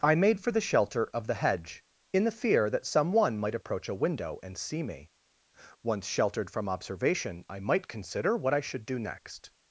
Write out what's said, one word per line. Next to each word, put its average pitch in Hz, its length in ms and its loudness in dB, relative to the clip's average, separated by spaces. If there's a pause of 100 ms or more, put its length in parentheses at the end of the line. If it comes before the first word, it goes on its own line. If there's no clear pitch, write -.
I 156 120 6
made 196 260 4
for 240 100 0
the 208 100 2
shelter 113 520 2
of 113 140 -4
the 117 80 0
hedge, 98 480 -2 (280)
in 196 120 4
the 226 80 2
fear 131 400 2
that - 160 -2
some 160 260 2
one 180 240 4
might 107 160 0
approach 104 340 -4
a 110 60 -4
window 98 480 -2
and 95 160 -10
see - 240 -6
me. 78 300 -10 (720)
Once 107 240 -2
sheltered 104 420 0
from 104 180 -4
observation, 95 800 -2
I 98 120 -10
might 127 280 0
consider 117 480 -2
what 139 180 0
I 147 80 0
should 120 240 -8
do 131 120 -4
next. - 560 -10 (160)